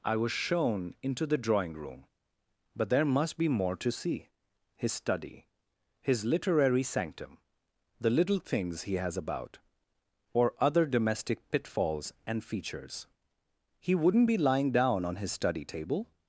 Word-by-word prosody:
"I 110 - +1
was 115 +1 0
shown 115 - 0
into 135 +4 -2
the 150 0 +2
drawing 105 - 0
room, 75 -4 -12 0.7
but - - -1
there 130 +5 +4
must 145 +3 +1
be 165 0 +2
more 95 -10 +1
to 120 +5 -1
see, - - -4 0.5
his - - -2
study, - - -4 0.5
his 125 -6 +1
literary 140 - +3
sanctum, 135 - -5 0.6
the 115 - +2
little 180 - +3
things 85 - -3
he 100 - -3
has 90 -2 -2
about, - - -6 0.7
or 120 0 +3
other 160 +3 +4
domestic 110 -5 -1
pitfalls 75 -2 -2
and 110 0 -3
features. 110 -5 -7 0.7
He 180 - 0
wouldn't 185 +8 +6
be 230 -1 +3
lying 135 -2 +3
down 125 -7 +3
on 90 0 -3
his 100 -1 -4
study - - -2
table? 85 - -4
120 Hz, 145 wpm, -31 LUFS, 100-150 Hz, 0.7 s, wouldn't